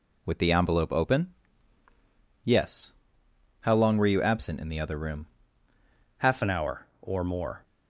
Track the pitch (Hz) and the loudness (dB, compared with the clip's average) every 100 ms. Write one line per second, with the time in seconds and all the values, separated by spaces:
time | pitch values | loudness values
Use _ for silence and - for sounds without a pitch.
0 | _ _ - 82 85 85 87 85 80 73 | _ _ -8 0 2 4 4 2 2 -2
1 | 82 135 180 _ _ _ _ _ _ _ | 2 0 0 _ _ _ _ _ _ _
2 | _ _ _ _ 117 113 76 - - _ | _ _ _ _ 2 2 2 -8 -8 _
3 | _ _ _ _ _ _ - 113 110 107 | _ _ _ _ _ _ 2 4 4 4
4 | 104 98 107 113 - 78 80 80 76 76 | 2 2 0 -2 -4 -6 -6 -6 -6 -6
5 | 78 76 76 _ _ _ _ _ _ _ | -6 -8 -12 _ _ _ _ _ _ _
6 | _ _ 131 127 101 90 73 62 - _ | _ _ 0 2 -2 -2 -4 -6 -16 _
7 | - 95 90 90 73 - _ _ | -6 -4 -2 -4 -6 -10 _ _